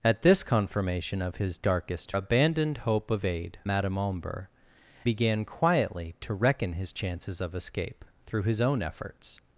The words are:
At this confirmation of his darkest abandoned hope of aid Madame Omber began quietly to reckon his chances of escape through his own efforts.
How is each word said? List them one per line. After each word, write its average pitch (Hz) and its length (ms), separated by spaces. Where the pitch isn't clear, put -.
At 113 200
this 185 200
confirmation 98 760
of 90 140
his 95 240
darkest - 540
abandoned 151 640
hope 107 320
of 101 160
aid 85 420
Madame 98 320
Omber 95 500
began 110 400
quietly 104 760
to - 120
reckon 101 380
his 90 200
chances 90 480
of 87 140
escape - 500
through 110 160
his 107 180
own 123 220
efforts. - 560